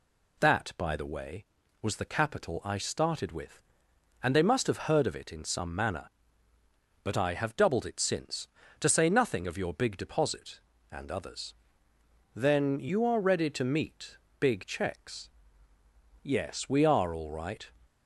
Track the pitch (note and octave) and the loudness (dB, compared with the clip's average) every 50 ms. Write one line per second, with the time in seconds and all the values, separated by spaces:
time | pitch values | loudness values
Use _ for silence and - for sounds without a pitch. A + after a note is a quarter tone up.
0 | _ _ _ _ _ _ _ _ - D3+ C3 F2 - - - - F2+ D#2+ D#2 D2+ | _ _ _ _ _ _ _ _ 6 6 6 4 0 -8 -6 -4 -2 -2 -2 -2
1 | D2 C#2+ D2 C#2+ C2+ C#2 D#2+ G#2+ - _ _ _ _ _ _ _ - A2 - - | -4 -6 -6 -8 -8 -10 -12 -12 -14 _ _ _ _ _ _ _ -4 -4 -2 -4
2 | G2+ _ - - D#3 D3 - G#2 - - E2 D#2+ - G2+ G2+ G2+ - - - - | -6 _ 0 0 0 0 0 -8 -8 -6 -8 -6 -4 -4 -4 -4 -4 -6 -2 0
3 | D#3 E3 E3 - G#2 F2 E2 D#2+ C#2+ - - - _ _ _ _ _ _ _ _ | 0 0 0 -2 -6 -6 -6 -8 -10 -10 -16 -20 _ _ _ _ _ _ _ _
4 | _ _ _ _ - B2+ C3+ D#3 E3 G#3 C4 B3+ - - B2 - - - D#3 D3+ | _ _ _ _ -2 4 4 6 6 6 4 2 2 0 -2 -2 0 2 4 4
5 | B2+ G#2 D2 C2+ C#2 - E2 D#2 D2+ - - F2+ F2+ E2+ E2+ F#2 A2+ A2+ F2+ C#2+ | 4 2 -2 -6 -10 -10 -12 -10 -8 -6 -6 -4 -4 -4 -2 0 0 0 -2 -4
6 | - - _ _ _ _ _ _ _ _ _ _ _ _ _ _ _ _ _ _ | -8 -14 _ _ _ _ _ _ _ _ _ _ _ _ _ _ _ _ _ _
7 | _ - G#2 A2+ F#2 F2 F2 - A#2 A2 - - - G2 B2 A2 - E2+ - - | _ -2 0 2 0 0 0 -2 -4 -6 2 4 4 4 4 2 -2 -4 -6 -4
8 | - - A2+ D#2 C2+ _ - - - _ _ - - - - _ - D3+ - - | -2 -2 -2 -4 -4 _ -12 -12 -12 _ _ -20 -20 -20 -10 _ 2 2 4 4
9 | D#3+ E3 F#3+ B3 A#3+ - - F#2+ E2+ F2+ E2+ G2 F#2 F2 E2 - B2+ A#2 G2 - | 4 4 4 2 2 2 -2 -4 -4 -4 -4 -4 -4 -4 -2 0 -2 -2 -2 -4
10 | F#2 - - - D3+ B2 - - _ - - - _ _ _ _ _ _ - C#2 | -10 -4 0 0 0 0 -2 -8 _ -18 -20 -20 _ _ _ _ _ _ -14 -14
11 | C#2 C#2 D2+ - - - - - - - - _ _ _ _ _ _ _ _ _ | -8 -6 -8 -8 -8 -10 -14 -12 -14 -14 -16 _ _ _ _ _ _ _ _ _
12 | _ _ _ _ _ _ _ G#2+ A#2+ C#3+ D3 C#3+ C#3+ C#3 C#3 C#3+ C3+ B2+ F3+ G#3+ | _ _ _ _ _ _ _ 0 2 4 4 4 4 2 0 -2 -2 -2 0 0
13 | A#3 A#3+ A#3 A3 F3+ F#3+ F#3+ E3+ E3 D3+ - - C3 B2+ C#3 D#3 A2+ - _ _ | 2 2 2 2 2 2 2 2 2 -2 0 0 0 2 2 0 0 -2 _ _
14 | - - - _ _ _ _ _ - C3+ A#2 F#2 - - - - G#3 - - _ | -18 -18 -18 _ _ _ _ _ 2 2 2 2 -4 -10 -4 -4 -4 -4 -4 _
15 | _ - - - - - _ - _ _ _ _ - _ _ _ _ _ _ - | _ -16 -16 -14 -16 -18 _ -20 _ _ _ _ -20 _ _ _ _ _ _ -20
16 | _ _ - - _ C#3+ C3+ G#2 E2 C2 - - - - B2 C#3+ D3+ D#3 C#3+ A2+ | _ _ -20 -14 _ 0 0 0 0 -2 -8 -10 -4 0 2 4 4 6 6 4
17 | F#2 E2+ E2 E2 D#2+ D2+ D2+ D#2 D#2+ F2 D#2 - - - _ _ - _ _ _ | 2 0 -2 -4 -6 -6 -6 -6 -6 -6 -8 -8 -12 -20 _ _ -20 _ _ _
18 | _ | _